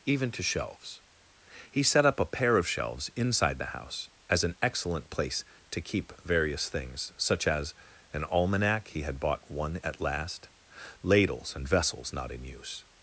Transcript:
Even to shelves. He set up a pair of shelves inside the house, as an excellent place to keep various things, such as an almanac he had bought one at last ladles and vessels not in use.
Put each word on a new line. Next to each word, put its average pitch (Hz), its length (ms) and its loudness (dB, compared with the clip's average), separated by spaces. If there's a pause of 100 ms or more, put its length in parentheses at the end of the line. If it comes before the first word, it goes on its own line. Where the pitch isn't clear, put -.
Even 131 260 2
to - 120 -6
shelves. - 580 -6 (680)
He 143 140 2
set 143 220 6
up 139 140 6
a 92 60 4
pair 120 320 4
of 87 100 4
shelves 62 480 -4
inside 113 440 2
the 65 80 -6
house, - 420 -12 (200)
as 87 140 4
an 87 180 -2
excellent 87 480 -2
place - 340 -4 (280)
to - 100 -4
keep - 420 -4
various 80 460 0
things, 65 480 -8
such - 300 0
as 76 260 0 (400)
an 76 100 -4
almanac 101 680 2
he 78 120 -6
had 69 180 -4
bought 73 320 -2
one 76 320 -4
at - 180 -4
last 76 480 -4 (540)
ladles 90 520 4
and 69 120 -6
vessels - 460 0
not 65 180 -6
in 64 140 -10
use. - 400 -14 (180)